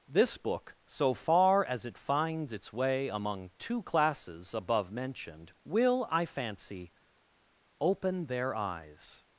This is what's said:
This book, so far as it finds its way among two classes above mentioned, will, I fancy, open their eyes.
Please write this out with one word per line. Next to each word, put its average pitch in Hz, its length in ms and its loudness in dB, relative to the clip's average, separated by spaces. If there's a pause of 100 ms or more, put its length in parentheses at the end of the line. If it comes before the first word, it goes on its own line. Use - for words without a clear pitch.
This 190 300 2
book, - 380 -4 (100)
so 135 280 2
far 185 500 6
as 123 220 -4
it 117 120 -8
finds 156 540 0
its 104 220 -10
way 131 340 0
among 101 500 -4
two - 260 -4
classes 143 720 0
above 101 380 0
mentioned, 107 600 -8 (120)
will, 247 460 2
I 165 160 2
fancy, 104 640 -8 (880)
open 185 460 0
their 123 300 -2
eyes. 82 680 -6 (160)